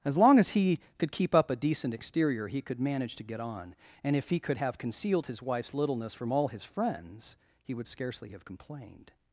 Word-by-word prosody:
As 140 +2 -1
long 250 +6 +11
as 200 - +5
he 185 -5 +3 0.2
could 165 -4 -1
keep 180 +2 0
up 155 -4 +6
a - - +1
decent 145 -1 -1
exterior, 125 -2 -1
he 135 +3 -4
could 130 -2 -8
manage 135 -2 -2
to - - -11
get 110 +1 -9
on; 100 -6 -9 0.3
and 140 +1 +2
if 140 - -2
he 175 - +1
could 145 -3 -2
have 130 -3 -3
concealed 170 - -1
his 125 -2 -9
wife's 125 -1 -4
littleness 135 -6 -2
from 120 0 -6
all 145 +2 +3
his 110 -5 -12
friends, 85 +8 -5 0.3
he 130 - -8
would 120 -2 -8
scarcely 125 -5 -7
have 95 -2 -17
complained. 115 +6 -16
130 Hz, 220 wpm, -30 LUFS, 115-150 Hz, 0.3 s, long